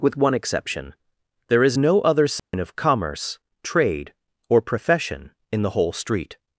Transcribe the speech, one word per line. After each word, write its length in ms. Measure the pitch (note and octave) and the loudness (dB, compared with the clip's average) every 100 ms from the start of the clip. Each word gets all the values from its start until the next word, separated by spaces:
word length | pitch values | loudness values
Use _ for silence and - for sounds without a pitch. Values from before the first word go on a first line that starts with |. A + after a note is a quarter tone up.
With 160 | C#3 C#3 | 0 2
one 160 | C#3 | 0
exception, 600 | B2+ - D2+ - - C2+ - _ _ _ _ _ | 0 -2 -6 -4 -10 -10 -18 _ _ _ _ _
there 160 | A#2+ | 4
is 140 | C3+ | 4
no 240 | B2 D3 G3 | 2 2 2
other 260 | - D3+ | 2 2
sign 340 | D3 - _ F#2 | 0 -2 _ -6
of 180 | F2 - | -6 -2
commerce, 600 | D#3 B2+ D#2+ C#2+ - - _ _ | 0 0 -2 -6 -10 -12 _ _
trade, 500 | - F3 B2+ D2+ C#2+ _ _ _ _ | -2 0 0 -2 -8 _ _ _ _
or 140 | A#2 | 2
profession 680 | - A#2 - E3+ - C#2 C#2+ _ _ | 2 -4 0 0 0 -10 -14 _ _
in 100 | A2 | -4
the 100 | G#2 | -2
whole 200 | G#2+ E2+ | 0 0
street. 480 | - - G#2 D2 - _ | -2 -4 -4 -6 -16 _